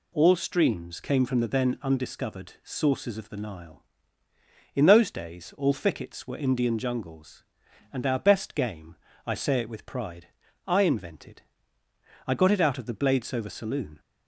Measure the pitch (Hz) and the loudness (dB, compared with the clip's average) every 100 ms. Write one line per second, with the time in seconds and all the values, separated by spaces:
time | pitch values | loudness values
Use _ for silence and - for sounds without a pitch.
0 | _ 160 165 180 - 175 151 92 85 87 | _ 4 4 4 0 2 2 2 -6 -12
1 | - 139 127 127 117 135 127 - 135 135 | 0 2 2 0 0 2 0 -2 -2 0
2 | 120 - 117 98 90 - - - 151 131 | -2 -6 -6 -6 -16 -18 -14 0 0 0
3 | - 107 - 104 104 92 82 76 _ _ | -4 -8 -8 -8 -8 -10 -14 -18 _ _
4 | _ _ _ _ _ _ _ - 156 220 | _ _ _ _ _ _ _ 2 8 8
5 | 226 - 85 87 - - 139 143 202 - | 6 -4 -10 -12 -16 -2 0 2 0 -2
6 | - - - 123 135 123 120 113 123 120 | -12 -10 -10 -4 -2 2 0 0 -2 -6
7 | 87 80 78 - _ _ _ _ _ 135 | -8 -16 -20 -20 _ _ _ _ _ -4
8 | 131 131 202 196 - - 120 80 78 85 | -2 2 4 4 2 -2 -2 -4 -14 -20
9 | _ _ - 107 - 131 117 113 - 127 | _ _ -6 -4 0 0 -2 -10 -8 -6
10 | 98 85 - _ _ _ - 185 190 113 | -6 -10 -18 _ _ _ -2 2 2 0
11 | 87 80 - 95 _ _ _ _ _ _ | -4 -14 -18 -20 _ _ _ _ _ _
12 | _ - - - 185 196 156 131 113 110 | _ -12 -4 2 4 4 2 0 -6 0
13 | 135 135 - 120 104 - 110 143 76 76 | 2 2 0 -6 -6 -8 -6 -4 -6 -12
14 | _ _ | _ _